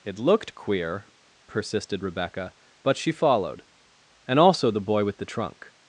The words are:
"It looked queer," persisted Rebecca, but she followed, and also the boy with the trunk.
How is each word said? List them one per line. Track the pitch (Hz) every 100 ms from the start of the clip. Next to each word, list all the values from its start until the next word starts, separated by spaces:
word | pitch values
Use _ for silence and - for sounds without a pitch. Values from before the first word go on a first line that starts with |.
"It | 107 95
looked | 131 214 -
queer," | - - 98 82 98 - _ _ _ -
persisted | 113 - 107 - 95
Rebecca, | 95 87 87 - 92 _ _ _
but | 135 131
she | -
followed, | - 156 120 82 62 _ _ _ _ _ _ -
and | 135
also | 180 175 123
the | 104
boy | 98 107
with | 104 -
the | -
trunk. | - 98 - - _